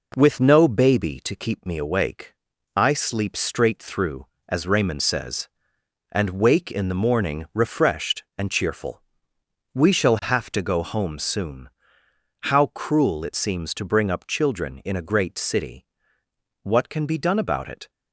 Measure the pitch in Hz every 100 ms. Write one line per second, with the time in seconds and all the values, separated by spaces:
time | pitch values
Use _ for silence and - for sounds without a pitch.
0 | _ - 143 - 131 151 165 107 131 123
1 | 82 69 - 101 - 110 92 80 73 92
2 | 67 - - _ _ _ _ 98 120 147
3 | - 113 104 - - - 113 104 - -
4 | 87 67 - _ - 90 85 101 98 73
5 | - 78 64 - - _ _ _ _ _
6 | _ - 104 95 113 165 - - 95 92
7 | 113 120 90 76 82 104 113 - 156 76
8 | - - _ - 98 - 87 - 69 -
9 | _ _ _ _ _ _ _ 127 170 185
10 | 135 110 - 127 - 107 90 87 85 110
11 | 90 76 - 107 82 67 64 _ _ _
12 | _ _ _ _ - 139 143 - - 156
13 | 123 78 78 - 107 90 80 - 92 107
14 | 104 90 - - 147 92 76 67 - 95
15 | 82 107 92 - - 104 71 62 _ _
16 | _ _ _ _ _ _ 98 113 - 160
17 | 151 160 175 208 190 69 67 - - _
18 | _